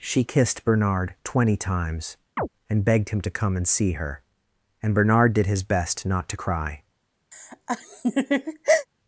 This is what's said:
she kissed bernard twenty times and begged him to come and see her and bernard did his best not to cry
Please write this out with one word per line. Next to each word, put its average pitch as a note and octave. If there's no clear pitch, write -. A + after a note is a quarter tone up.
she -
kissed -
bernard G2+
twenty A2+
times E2
and G#2+
begged A2+
him G#2
to G2+
come F#2+
and F2+
see G2
her C#2+
and G#2+
bernard A2
did G#2
his G2
best F#2
not F#2
to -
cry D#2